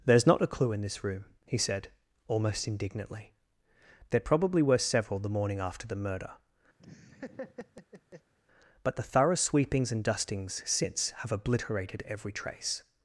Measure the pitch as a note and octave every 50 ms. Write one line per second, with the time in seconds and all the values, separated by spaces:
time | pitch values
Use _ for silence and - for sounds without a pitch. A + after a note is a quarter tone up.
0 | _ - A#2+ A#2+ - E3 - - F#3 - - - C#3 A#2 G#2+ G#2 G2+ G2+ - -
1 | - G2+ F#2+ G2+ G2+ - - _ _ - - A2+ - - G2+ G2 - - _ _
2 | _ _ _ _ _ - A#2 A2 G#2+ G#2+ G#2 - - A#2+ G#2+ G2+ G2+ G2 - A2
3 | G2+ - - G#2+ - - _ _ _ _ _ _ _ _ _ _ _ - - _
4 | - - - A#2 - - D#3 D#3 F#3+ F#3 F3+ E3+ D3 C3+ B2+ A#2+ - - - A#2+
5 | G#2+ - G#2 G2 G#2 G2+ G#2 G#2 G#2 G2+ G2+ G2 F#2+ F#2 F2+ - - A2 G2+ G2+
6 | G2+ G2+ F#2+ F#2+ - - - - _ _ _ _ _ _ _ _ - - - -
7 | - - - - C#4 - - - B3+ - _ - A3+ _ _ G#3 - _ - F#3
8 | _ _ - E3 _ _ _ _ _ _ _ _ _ _ _ _ _ C3+ - -
9 | A#2 - - C3 C3+ E3 F#3 - - - - D3 C3+ - - C3+ B2+ A#2 A#2 A2
10 | G#2 A#2 G#2 - - - G#2+ G2 F#2+ F#2+ - - - - - - - F2+ - -
11 | - - - - - A2 A2 G2+ - B2 B2 A#2 - - A2 G2+ F#2 F#2+ - G#2+
12 | - - G#2+ G#2+ - G#2 G2+ - - - - - - - - - - _ _ _